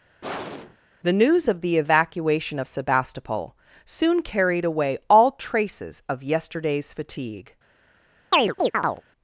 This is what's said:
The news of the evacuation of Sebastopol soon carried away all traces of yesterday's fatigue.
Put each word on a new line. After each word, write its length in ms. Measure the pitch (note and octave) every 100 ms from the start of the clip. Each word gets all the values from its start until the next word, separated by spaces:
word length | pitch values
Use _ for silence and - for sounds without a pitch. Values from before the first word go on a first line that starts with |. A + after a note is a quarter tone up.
| _ _ - - - - - _ _ _
The 100 | F3
news 360 | G3 B3 F4 C4
of 140 | F3
the 160 | F3 E3
evacuation 840 | D3 D#3 E3 F3 D#3 D#3 - D3
of 80 | C3
Sebastopol 920 | - C3 C3 C3 - - A2 E2+ _ _ - -
soon 340 | - D#4+ F4
carried 440 | D#4 G#3+ F#3 F3
away 340 | E3+ D#3 C#3 C3+ _
all 220 | G#3+ B3
traces 720 | - - A3+ G#3+ - E2+ D2 -
of 140 | C3
yesterday's 720 | C3+ D#3 - E3 D#3 C#3+ C#3+
fatigue. 600 | - C#3+ - B2 G#2 - _ _ _ _ _ _ _ _ E4+ A#3+ - C4 G#3 E3 F#2+ _ _